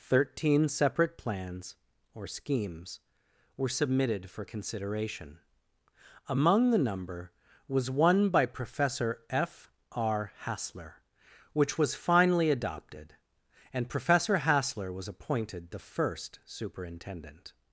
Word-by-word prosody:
Thirteen 145 +3 +3
separate 160 +4 +2
plans, 90 -2 -7 0.4
or - - -10
schemes, 95 - -5 0.6
were 135 -1 -1
submitted 130 -8 0
for 105 +3 -9
consideration; 105 -6 -6 0.9
among 175 - +5
the 225 - +5
number 90 - -4 0.4
was 130 -1 0
one 175 +8 +5
by 160 -8 +5
Professor 125 -1 -2
F, - - -2 0.2
R. 110 -3 -1
Hassler, - - -7 0.6
which 145 -2 +2
was 150 -5 +2
finally 175 -2 +5
adopted, 80 - -4 0.6
and 125 -1 -3
Professor 175 +7 +4
Hassler 135 - +1
was 95 0 -8
appointed 100 -2 -5
the - - -9
first - - -4
superintendent. 85 -3 -11
125 Hz, 105 wpm, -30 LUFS, 95-150 Hz, 0.9 s, among